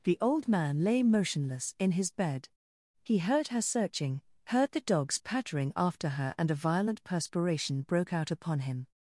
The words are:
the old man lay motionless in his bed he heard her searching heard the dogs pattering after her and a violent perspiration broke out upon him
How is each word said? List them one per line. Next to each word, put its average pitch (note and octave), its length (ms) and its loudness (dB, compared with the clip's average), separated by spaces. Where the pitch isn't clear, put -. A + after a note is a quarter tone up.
the F3 160 2
old C#4 280 2
man D#3 360 2
lay A#3+ 200 2
motionless D#3 720 0
in F#3+ 140 2
his F3+ 180 0
bed D#3+ 400 -4
he A3 160 2
heard C4 300 0
her A#3+ 120 -2
searching D3+ 640 -2
heard C4 240 2
the D#4+ 100 -4
dogs D3+ 380 0
pattering D#3 560 -2
after F3 340 0
her C3+ 300 -2
and D#3+ 100 2
a D#3 60 2
violent F3+ 480 0
perspiration E3 800 -2
broke F3 280 0
out D#3+ 200 -2
upon D#3 300 -2
him B2+ 260 -6